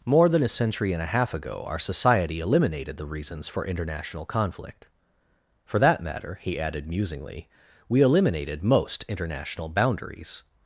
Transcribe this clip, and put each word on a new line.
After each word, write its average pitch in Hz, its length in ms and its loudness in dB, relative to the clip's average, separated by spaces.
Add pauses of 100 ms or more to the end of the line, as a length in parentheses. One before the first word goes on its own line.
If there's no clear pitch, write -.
More 160 260 6
than 160 120 4
a 127 60 2
century 110 460 0
and 82 80 -2
a 82 60 -2
half 117 260 0
ago 58 340 -8
our 80 100 -4
society 90 640 2
eliminated 147 580 0
the 78 80 -6
reasons 76 420 -8
for - 180 -4
international 80 600 -6
conflict. - 640 -4 (760)
For - 160 -2
that 147 220 4
matter," 80 400 -8
he 85 180 -4
added 78 280 -4
musingly, 78 600 -4 (400)
"we 123 140 4
eliminated 90 640 2
most 113 440 2
international 82 600 -6
boundaries. 95 760 -2 (220)